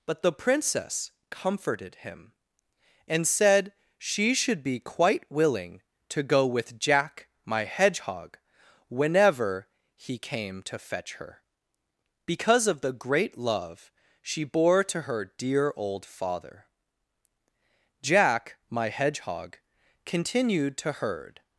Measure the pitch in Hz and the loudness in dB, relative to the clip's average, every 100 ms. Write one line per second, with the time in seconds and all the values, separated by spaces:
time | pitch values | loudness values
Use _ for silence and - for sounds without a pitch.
0 | - 156 180 - - 285 - 120 - - | -6 0 0 0 0 0 0 -4 -6 -10
1 | - _ _ - 185 196 - 104 92 - | -10 _ _ -6 -4 -2 -4 -6 -8 -12
2 | 113 90 92 _ _ _ _ _ _ _ | -14 -14 -20 _ _ _ _ _ _ _
3 | - 160 160 - 208 202 196 _ _ _ | -4 -2 0 4 6 6 2 _ _ _
4 | - - 214 254 - 190 135 127 - - | -6 0 2 2 0 0 -2 -4 -6 2
5 | 175 - - 143 160 110 87 90 _ _ | 2 2 -4 2 2 2 -6 -14 _ _
6 | _ - 139 139 131 120 - 117 - 143 | _ -6 2 4 4 0 -4 -6 2 2
7 | 143 - - _ - 110 104 - 196 175 | 2 -14 -20 _ -4 -4 -4 2 2 2
8 | - 92 82 - _ _ _ _ _ 123 | -8 -10 -14 -20 _ _ _ _ _ -2
9 | 151 180 202 131 104 95 - _ _ _ | 2 6 6 4 -2 -2 -8 _ _ _
10 | - 123 - 123 101 95 - 110 - 90 | -10 -10 -6 -6 -6 -8 -12 -14 -8 -10
11 | - - - - _ _ _ _ _ _ | -10 -16 -16 -18 _ _ _ _ _ _
12 | _ _ - 170 - 240 214 156 135 127 | _ _ -6 -2 4 4 4 0 -4 -4
13 | 123 147 220 - 120 104 87 82 - _ | 0 0 0 -2 -2 -2 -4 -16 -20 _
14 | _ _ - - 147 160 170 185 190 175 | _ _ -10 -8 -2 2 4 4 2 -6
15 | 139 113 95 - 127 139 143 - 104 98 | -4 -6 -6 -6 -2 0 0 -2 -4 -6
16 | - - 92 90 78 - _ _ _ _ | -10 -8 -4 -4 -8 -20 _ _ _ _
17 | _ _ _ _ _ _ _ _ _ _ | _ _ _ _ _ _ _ _ _ _
18 | 127 185 170 117 - - _ 117 110 - | 2 4 4 2 -4 -20 _ -4 -4 0
19 | 143 147 - 85 87 - _ _ _ _ | -2 -2 -8 -8 -10 -18 _ _ _ _
20 | - 175 170 247 254 180 139 131 160 - | -6 -4 -2 0 0 0 0 -2 -6 -4
21 | 117 82 52 _ _ | -6 -6 -12 _ _